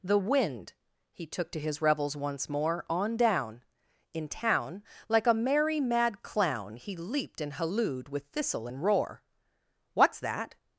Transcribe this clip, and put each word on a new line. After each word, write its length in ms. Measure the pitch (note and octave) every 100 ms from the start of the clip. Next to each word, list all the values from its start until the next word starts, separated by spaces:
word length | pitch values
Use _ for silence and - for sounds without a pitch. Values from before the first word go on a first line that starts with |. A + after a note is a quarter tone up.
The 140 | F3+ G#3
Wind, 560 | F#3+ C#4 F3+ A#2+ E2+ _ _ _ _
he 160 | - D#3+
took 240 | - E3+
to 80 | D#3
his 220 | D3+ D3+
revels 340 | D#3 D3 D3
once 340 | C#3+ C#3+ C#3 -
more; 360 | C#3+ D#3 E3+ -
On 260 | E3+ G#3 A3+
down 460 | A#3 E3+ A2+ A#2 _ _ _ _ _
In 140 | D#3+ D3+
town, 560 | - A3+ D#3+ A#2+ F#3+ - - -
Like 200 | A3 A#3
a 60 |
merry 460 | A3 A#3+ D4 D#4 D#4
mad 440 | B3+ A#3+ A#3+ G#3
clown, 540 | - G#3+ F3 A#2+ G2 A2+
He 180 | -
leaped 440 | F3 F3 C#4 C#3 -
and 140 | D3
hallooed 560 | C3+ D#3+ G#3 G#3 C3 B2+
with 180 | C#3 -
thistle 400 | D4 - B2 A#2
and 160 | C3
roar, 400 | F3+ G3 - A2+ _ _ _ _ _ _ _
"What's 260 | - D4+ -
that?" 360 | A#2 A#2 - - _